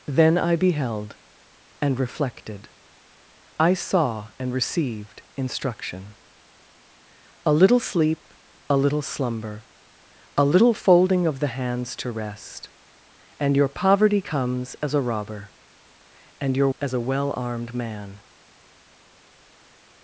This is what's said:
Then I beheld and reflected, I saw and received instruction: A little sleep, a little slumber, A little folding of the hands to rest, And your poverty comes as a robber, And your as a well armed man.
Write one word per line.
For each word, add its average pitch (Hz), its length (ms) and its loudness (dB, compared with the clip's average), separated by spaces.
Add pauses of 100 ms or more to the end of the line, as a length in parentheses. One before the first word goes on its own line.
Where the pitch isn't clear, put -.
Then 160 300 4
I 170 180 2
beheld 135 600 -2 (640)
and 139 200 0
reflected, 120 680 -6 (880)
I 175 160 4
saw 117 540 -2 (100)
and 127 120 -4
received 123 720 -4 (160)
instruction: 107 800 -6 (1300)
A 151 80 4
little 185 260 6
sleep, - 540 -2 (340)
a 139 80 2
little 139 280 2
slumber, 110 640 -6 (680)
A 143 80 4
little 190 280 6
folding 180 540 4
of 139 120 -2
the 135 140 -2
hands 123 440 -4
to 127 140 -6
rest, 107 580 -10 (720)
And 143 160 2
your 139 120 4
poverty 196 540 2
comes 127 560 -4
as 139 180 -4
a 143 80 2
robber, 107 500 -4 (880)
And 135 160 -2
your 139 140 2 (100)
as 131 140 -4
a 120 100 -2
well 139 320 -2
armed 120 380 -6
man. 104 480 -8 (1800)